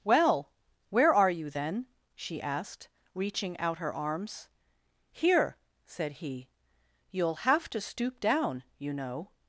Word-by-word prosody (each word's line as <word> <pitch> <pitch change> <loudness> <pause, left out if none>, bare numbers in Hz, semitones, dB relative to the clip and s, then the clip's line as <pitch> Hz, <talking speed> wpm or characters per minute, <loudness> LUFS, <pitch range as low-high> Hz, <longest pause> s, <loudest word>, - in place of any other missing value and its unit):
"Well, 330 -1 +5 0.4
where 325 - +7
are 195 -2 +7
you, 160 -4 -5
then?" 160 - -3 0.3
she - - -7
asked, - - -5 0.3
reaching 190 -2 -3
out 165 0 -1
her 155 -4 -3
arms. 155 +8 -5 0.6
"Here," 345 +1 +4 0.3
said 155 -4 -5
he. 130 -5 -9 0.6
"You'll 170 -3 0
have 265 - +3
to 220 - -3
stoop 245 +4 -4
down, 210 - +1
you 145 0 -5
know." 135 +6 -6
175 Hz, 135 wpm, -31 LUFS, 150-225 Hz, 0.6 s, where